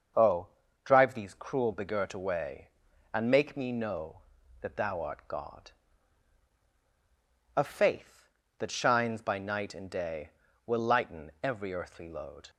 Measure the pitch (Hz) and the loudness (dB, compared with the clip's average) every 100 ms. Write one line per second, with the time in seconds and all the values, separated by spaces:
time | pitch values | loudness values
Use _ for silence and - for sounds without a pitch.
0 | _ - 110 87 92 _ _ _ - 135 | _ 6 6 4 -4 _ _ _ 6 8
1 | 131 113 98 - - 139 120 104 98 104 | 8 2 -10 -12 -6 -2 0 -2 -4 -4
2 | 95 101 95 87 73 - - _ _ _ | -4 -4 -2 -2 -4 -10 -18 _ _ _
3 | _ 110 113 135 147 143 123 120 110 87 | _ -2 4 4 4 -6 -6 -4 -4 -6
4 | 80 - - _ _ - 98 - 104 92 | -8 -14 -20 _ _ -12 -10 -4 -4 -4
5 | 76 - _ 76 71 - - _ _ _ | -6 -8 _ -8 -8 -16 -20 _ _ _
6 | _ _ _ _ _ _ _ _ _ _ | _ _ _ _ _ _ _ _ _ _
7 | _ _ _ _ _ - 143 - 202 - | _ _ _ _ _ -2 -2 2 2 2
8 | - _ _ _ _ _ 107 - 135 120 | -12 _ _ _ _ _ -8 0 4 4
9 | 117 110 - 98 98 104 104 85 95 95 | 2 -2 -4 -4 -2 -4 -4 -10 -8 -6
10 | 85 80 73 _ _ _ - 117 117 120 | -4 -6 -10 _ _ _ -4 -2 2 2
11 | 110 82 76 _ 139 110 101 92 82 - | 2 -10 -16 _ -6 -4 -6 -6 -8 -12
12 | 85 78 71 73 - | -12 -10 -12 -16 -20